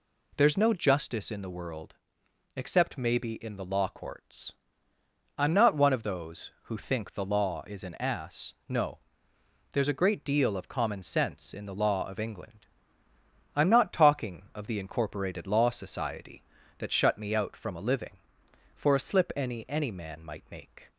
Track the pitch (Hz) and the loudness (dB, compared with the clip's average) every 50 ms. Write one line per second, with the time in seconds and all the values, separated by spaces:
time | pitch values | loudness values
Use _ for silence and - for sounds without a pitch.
0 | _ _ _ _ _ _ - - 147 151 147 190 208 233 220 - - 139 135 147 | _ _ _ _ _ _ 0 2 2 4 4 4 2 2 2 2 4 4 4 4
1 | - - - 110 - - 107 101 98 95 90 90 87 85 80 78 80 - - _ | 2 -4 -4 -2 -2 -2 -4 -4 -6 -6 -6 -6 -6 -6 -8 -8 -10 -12 -16 _
2 | _ _ _ _ _ _ _ _ _ _ _ 131 - - - 185 170 - - - | _ _ _ _ _ _ _ _ _ _ _ -8 -6 0 2 2 2 2 0 -2
3 | 123 120 120 120 - 117 113 - - 110 104 95 95 90 95 98 98 90 _ - | 0 2 2 2 0 -2 -6 -6 -8 -8 -6 -6 -6 -2 0 0 0 0 _ -8
4 | - 69 - - _ _ - - - - - _ _ _ _ _ _ _ _ _ | -10 -10 -10 -12 _ _ -14 -12 -12 -12 -14 _ _ _ _ _ _ _ _ _
5 | _ _ _ _ _ _ _ - 143 151 165 190 233 226 165 147 143 143 135 117 | _ _ _ _ _ _ _ 0 2 4 6 6 6 6 6 6 4 4 4 2
6 | 110 107 95 90 82 80 85 - - - _ _ _ - 117 107 - - 135 120 | 0 -2 -2 -2 -6 -8 -10 -12 -14 -16 _ _ _ -8 -8 -8 -4 -4 -4 -4
7 | 101 - _ - 98 95 101 104 101 95 85 78 - - 101 95 98 90 80 - | -4 -6 _ -6 -2 0 2 2 2 0 -2 -4 -8 -8 -10 -8 -8 -10 -6 -4
8 | 120 135 120 90 80 82 - - - - _ _ _ - 127 123 101 76 - - | -4 -4 -4 -4 -8 -10 -12 -12 -12 -14 _ _ _ -4 -2 -2 -2 -2 -6 -12
9 | _ _ _ _ _ _ _ _ _ _ _ _ _ _ - 139 135 143 135 - | _ _ _ _ _ _ _ _ _ _ _ _ _ _ -2 0 0 0 2 2
10 | 175 202 220 151 _ - 139 147 135 113 98 95 - _ - 135 120 110 104 98 | 2 2 2 0 _ 0 2 2 2 2 0 -2 -6 _ -2 0 0 0 0 -4
11 | 92 - - 156 143 104 78 - - - - 98 104 101 95 98 107 107 101 95 | -4 0 2 2 2 0 -2 -8 -12 -10 -10 -8 -8 -8 -2 2 2 2 2 2
12 | - - 98 101 110 113 107 90 - - - - - _ _ _ _ _ _ _ | -2 -4 -4 -6 -6 -6 -6 -10 -14 -16 -18 -20 -20 _ _ _ _ _ _ _
13 | _ _ _ _ _ _ _ _ _ _ _ 143 156 180 220 240 214 - - - | _ _ _ _ _ _ _ _ _ _ _ 0 4 6 6 4 4 2 4 8
14 | 160 147 143 - - 101 90 78 95 - _ 104 107 113 113 104 95 98 - 120 | 8 8 8 4 -6 -8 -8 -10 -16 -12 _ -10 -6 -4 -4 -4 -4 -2 -2 -2
15 | 113 101 - 101 95 95 90 - - 95 104 110 120 120 - - 95 - - - | -2 -2 -2 -4 -4 -4 -4 -6 -4 0 2 4 4 2 0 -2 -8 -6 -4 -4
16 | 78 73 76 78 - - - - _ _ _ _ _ _ _ _ 110 101 - - | -4 -4 -6 -8 -12 -16 -18 -20 _ _ _ _ _ _ _ _ -6 -2 0 4
17 | - 127 - - 107 104 107 107 101 - - - - 110 90 85 95 113 135 123 | 4 4 2 2 -4 0 0 0 0 -2 -6 -8 -8 -8 -6 -4 -2 -2 -2 -2
18 | - - - - _ _ _ _ _ _ _ _ _ _ _ _ - 147 139 139 | -2 -10 -12 -20 _ _ _ _ _ _ _ _ _ _ _ _ 2 2 4 4
19 | - - - 190 170 - - - 135 123 123 117 107 - 135 156 151 120 101 90 | 2 4 4 2 2 2 -2 -4 -4 -4 -4 -6 -6 -4 -2 -2 -2 -2 -4 -6
20 | 80 80 78 80 80 80 76 - _ _ - 80 69 _ _ - - - _ | -8 -8 -10 -10 -10 -10 -10 -12 _ _ -14 -14 -14 _ _ -20 -20 -20 _